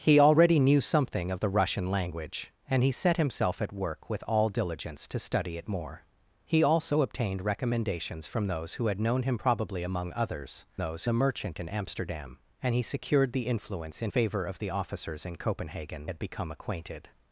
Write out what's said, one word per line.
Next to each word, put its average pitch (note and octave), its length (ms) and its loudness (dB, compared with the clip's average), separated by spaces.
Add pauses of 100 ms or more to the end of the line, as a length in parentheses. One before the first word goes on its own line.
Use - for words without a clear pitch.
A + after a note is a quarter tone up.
He D3 180 6
already D#3 400 8
knew C#3 220 6
something A2+ 480 2
of F#2 120 -2
the G2 140 0
Russian F#2+ 360 2
language, E2+ 600 -4 (160)
and C3 140 2
he C3+ 100 4
set E3+ 260 2
himself B2+ 440 0
at G#2 100 -2
work F#2 380 -4
with G#2+ 180 -4
all A2 220 2
diligence E2+ 580 -4
to A#2 120 -4
study E2+ 400 -2
it - 80 -10
more. E2 380 -6 (380)
He D#3+ 200 4
also D3+ 400 4
obtained F#2+ 400 -2
recommendations G2+ 840 -2
from G#2+ 200 -2
those E2+ 280 -2
who A#2 140 -2
had G2 120 0
known A#2 220 2
him A#2+ 160 0
probably, G2 480 0
among F2+ 300 -4
others, E2 520 -6 (100)
those E2 300 -4
the A#2 80 0
merchant A#2 440 -2
in F2 80 -6
Amsterdam, E2 720 -8 (240)
and B2 140 -2
he B2 80 0
secured C3+ 500 0
the B2 140 -2
influence F#2+ 560 -4
in G#2+ 80 -2
favor G#2 380 0
of F#2 160 -6
the G2 100 -4
officers F2+ 560 -6
in E2+ 80 -8
Copenhagen D#2+ 760 -6
had E2+ 120 -8
become F#2 340 -6
acquainted. E2 580 -10 (240)